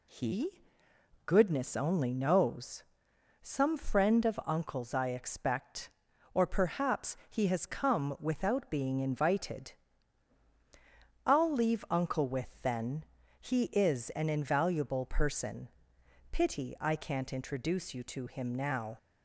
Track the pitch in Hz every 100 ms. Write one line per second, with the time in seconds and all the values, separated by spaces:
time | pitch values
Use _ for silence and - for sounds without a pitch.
0 | _ - 113 190 339 - - _ _ _
1 | _ _ - 185 208 143 - - 143 185
2 | 123 127 135 190 139 - - - - _
3 | _ _ _ _ - - 285 320 - 208
4 | 202 233 226 214 - 160 160 135 120 135
5 | 127 123 - - 139 131 _ - - _
6 | _ _ _ - 180 - 180 - 277 226
7 | - - - - 202 180 - - 277 190
8 | 143 - 156 151 190 262 - 147 131 131
9 | 135 127 156 196 - - 135 - _ _
10 | _ _ _ _ _ _ _ - - -
11 | - _ - 294 330 277 226 226 - 175
12 | 175 - 135 131 120 - 131 117 117 147
13 | - _ _ _ - 254 240 202 190 131
14 | - - 156 151 143 143 175 165 139 131
15 | 127 - 147 - 110 117 127 _ _ _
16 | _ - - - - - 127 127 151 156
17 | - 135 131 131 - 135 156 185 - 127
18 | - - 123 - 123 123 143 131 110 113
19 | _ _